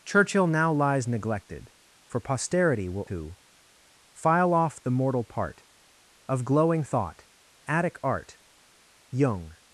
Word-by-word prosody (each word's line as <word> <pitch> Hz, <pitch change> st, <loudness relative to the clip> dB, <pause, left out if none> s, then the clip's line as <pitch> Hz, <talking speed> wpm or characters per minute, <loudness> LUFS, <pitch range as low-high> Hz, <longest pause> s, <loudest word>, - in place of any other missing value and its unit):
Churchill 200 Hz, -2 st, +4 dB
now 160 Hz, 0 st, +3 dB
lies 140 Hz, -3 st, +2 dB
neglected, 110 Hz, -3 st, -5 dB, 0.4 s
for -, -, -4 dB
posterity 135 Hz, -, +1 dB
will 100 Hz, +2 st, -6 dB
who 85 Hz, -3 st, -10 dB, 0.7 s
File 175 Hz, +2 st, +3 dB
off 165 Hz, -4 st, +1 dB
the 125 Hz, -, -2 dB
mortal 130 Hz, -1 st, +1 dB
part -, -, -7 dB, 0.6 s
Of 130 Hz, -2 st, -2 dB
glowing 155 Hz, +4 st, +3 dB
thought 120 Hz, -, -4 dB, 0.4 s
Attic 170 Hz, +2 st, 0 dB
art. 130 Hz, -9 st, -3 dB, 0.7 s
YOUNG. 105 Hz, -, -1 dB
135 Hz, 115 wpm, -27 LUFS, 115-160 Hz, 0.7 s, Churchill